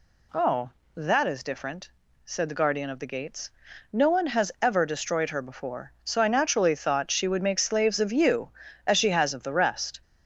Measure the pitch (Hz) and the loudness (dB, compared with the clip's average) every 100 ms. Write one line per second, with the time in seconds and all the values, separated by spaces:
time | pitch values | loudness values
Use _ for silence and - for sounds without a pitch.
0 | _ _ _ 311 330 127 123 _ _ - | _ _ _ 0 0 0 -4 _ _ -8
1 | 156 247 240 135 147 131 135 170 - _ | 0 2 2 -2 -6 -6 -8 -10 -16 _
2 | _ _ - - 160 151 151 143 139 131 | _ _ -10 -4 -4 0 0 0 -6 -8
3 | 131 131 147 - - _ - - _ 214 | -8 -8 -8 -12 -16 _ -20 -20 _ 2
4 | 294 359 330 233 196 - 247 190 156 151 | 4 4 0 0 -2 0 2 2 0 -2
5 | - 165 156 147 127 - 131 123 139 _ | -2 -2 0 -4 -8 -10 -10 -10 -14 _
6 | - 233 220 247 302 233 175 151 160 139 | -4 0 2 2 2 4 4 2 0 0
7 | - - 185 190 196 190 - 214 220 208 | 0 -2 0 0 0 0 0 2 2 2
8 | 214 247 320 120 120 - - - - 202 | 0 4 4 2 -4 -16 -20 -6 0 2
9 | 214 170 147 135 135 156 156 110 - - | 4 4 2 0 -2 2 2 0 -10 -10
10 | _ _ | _ _